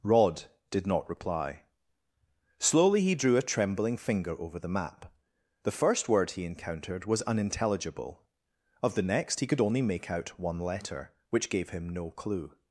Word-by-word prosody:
Rod 115 +2 +5 0.3
did 100 -1 -1
not 95 - +1
reply. 75 +2 -5 0.9
Slowly 190 +7 +7
he 185 0 +4
drew 130 -4 +4
a 125 - +6
trembling 110 -2 0
finger 90 -8 -2
over 85 +1 -8
the 90 - -8
map. 90 -3 -5 0.5
The - - 0
first - - +3
word - - +4
he 90 - -6
encountered 85 +2 -8
was 110 0 +2
unintelligible. 105 -3 -2 0.6
Of - - +1
the - - +2
next - - +1
he - - 0
could - - +2
only 115 +6 +3
make 90 -8 -2
out 85 +1 -5
one 85 -1 -4
letter, 90 +1 -6 0.2
which 115 - +1
gave 95 -4 -2
him 85 -2 -7
no 85 -2 -6
clue. 90 -5 -6
100 Hz, 165 wpm, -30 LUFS, 85-115 Hz, 0.9 s, Slowly